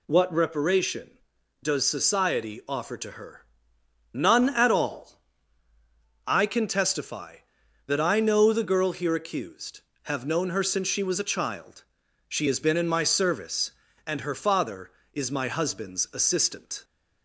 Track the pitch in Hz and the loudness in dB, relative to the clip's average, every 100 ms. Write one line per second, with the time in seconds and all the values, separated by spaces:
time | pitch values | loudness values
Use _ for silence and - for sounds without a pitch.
0 | - 160 180 165 160 151 156 190 - 113 | 4 4 4 2 0 0 2 2 0 -6
1 | 80 _ _ _ _ _ 151 143 - 143 | -12 _ _ _ _ _ -2 0 0 0
2 | - 196 185 131 110 107 - 135 110 123 | 0 2 2 0 -4 -10 -6 -6 -6 -10
3 | 107 92 92 - _ _ _ _ _ _ | -10 -10 -14 -16 _ _ _ _ _ _
4 | _ 123 175 240 247 254 240 190 123 - | _ 0 4 6 4 2 2 4 0 -4
5 | - _ _ _ _ _ _ _ _ _ | -18 _ _ _ _ _ _ _ _ _
6 | _ _ - 156 214 240 214 196 180 - | _ _ 0 2 2 0 0 0 0 -2
7 | - 107 85 82 _ _ _ _ - 143 | -6 -12 -12 -18 _ _ _ _ -2 0
8 | 160 214 220 214 220 226 180 185 185 165 | 2 4 4 6 6 6 2 2 2 0
9 | 170 160 160 151 92 76 - - _ _ | -2 -2 -4 -6 -8 -12 -14 -14 _ _
10 | - 143 135 165 185 180 190 196 190 - | -6 -4 0 0 0 0 0 -2 -2 -2
11 | 190 185 202 196 135 95 95 - _ _ | -2 -2 -2 -2 -2 -6 -12 -20 _ _
12 | _ _ _ - 147 127 156 160 170 165 | _ _ _ -2 0 2 2 2 0 0
13 | 151 - 185 135 80 - - _ _ _ | 0 2 2 0 -6 -6 -6 _ _ _
14 | - 147 131 131 208 196 131 95 90 _ | -8 -6 -6 -2 2 2 0 -6 -14 _
15 | _ 143 120 139 127 143 156 - 98 95 | _ -6 -4 -2 -2 -2 -2 -4 -8 -6
16 | - - - 170 - - - - - _ | -6 -2 0 2 0 -4 -12 -14 -14 _
17 | _ _ | _ _